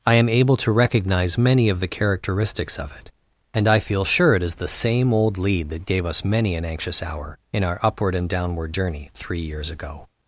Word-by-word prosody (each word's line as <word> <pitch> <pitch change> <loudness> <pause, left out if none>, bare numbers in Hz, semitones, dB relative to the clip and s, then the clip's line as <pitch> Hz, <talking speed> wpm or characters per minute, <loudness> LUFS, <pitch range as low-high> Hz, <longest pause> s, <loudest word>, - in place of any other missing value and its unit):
I 115 -1 +5
am 115 0 +5
able 130 +3 +4
to 115 - 0
recognize 95 -7 +1
many 125 -1 +4
of 95 -3 -1
the 95 - -3
characteristics 100 +2 -2
of - - -9
it, - - -23 0.4
and 110 -1 +1
I 110 0 +5
feel 100 -2 -3
sure 160 - +5
it 95 - +1
is 85 -1 -2
the 90 +1 -7
same 120 +1 +4
old 110 -2 +1
lead 90 -4 -2
that 80 +3 -9
gave 95 -3 -2
us 85 +2 +3
many 105 -2 0
an 85 0 -6
anxious 85 +2 0
hour 75 -2 -10 0.2
in 105 - -1
our 90 -1 -3
upward 105 -4 0
and 90 -1 -3
downward 85 -3 -5
journey 80 -6 -5
three 85 -1 -8
years 75 0 -7
ago. 80 - -13
95 Hz, 215 wpm, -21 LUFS, 85-110 Hz, 0.4 s, I